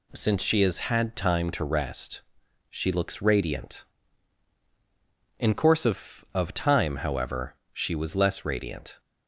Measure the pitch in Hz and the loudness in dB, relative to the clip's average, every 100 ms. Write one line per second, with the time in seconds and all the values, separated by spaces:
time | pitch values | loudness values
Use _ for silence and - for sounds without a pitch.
0 | _ - - 101 - 104 98 - - 117 | _ -2 0 0 2 4 4 2 -2 -2
1 | 113 - 98 85 85 - 76 76 65 - | -2 0 2 2 0 -2 0 0 -2 -6
2 | - - _ _ _ _ _ - 92 87 | -6 -8 _ _ _ _ _ -4 0 0
3 | 85 - 104 104 82 67 - - - _ | -2 -2 2 2 2 -4 -6 -10 -10 _
4 | _ _ _ _ _ _ _ _ _ _ | _ _ _ _ _ _ _ _ _ _
5 | _ _ _ _ 117 104 156 160 120 95 | _ _ _ _ 0 4 4 4 2 -2
6 | - - - 92 90 - 147 143 78 69 | -10 -20 -6 -4 -2 -2 2 4 2 -2
7 | 78 67 64 64 65 _ _ - - 78 | -2 -2 -2 -4 -6 _ _ -8 -4 -2
8 | 78 95 98 - 78 64 60 50 - - | -2 2 2 2 -4 -4 -6 -10 -12 -16
9 | _ _ | _ _